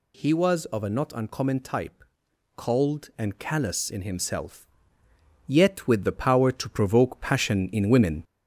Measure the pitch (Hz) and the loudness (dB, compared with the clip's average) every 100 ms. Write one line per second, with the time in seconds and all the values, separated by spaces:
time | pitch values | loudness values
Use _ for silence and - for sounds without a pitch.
0 | _ - 143 160 180 175 - 107 101 113 | _ -6 0 2 2 0 -2 -6 -4 -4
1 | 151 117 110 - 135 131 - 131 80 _ | -4 -6 -8 -4 -2 -2 -4 -6 -6 _
2 | _ _ _ _ _ - - 123 143 151 | _ _ _ _ _ -10 -2 0 0 -2
3 | - - 107 - - 156 113 - - 107 | -10 -6 -6 -6 -6 -4 -2 -4 -6 -8
4 | 95 90 - 90 78 - _ _ _ _ | -6 -6 -6 -6 -8 -16 _ _ _ _
5 | _ _ _ _ - 143 196 190 - 110 | _ _ _ _ 0 4 4 2 0 2
6 | 92 - 135 127 131 - 113 - 101 117 | 0 -2 2 4 2 0 -8 -2 4 4
7 | 127 - - 139 - 101 95 110 101 127 | 4 0 -4 -2 0 0 0 0 4 6
8 | 92 78 - _ | 4 0 -10 _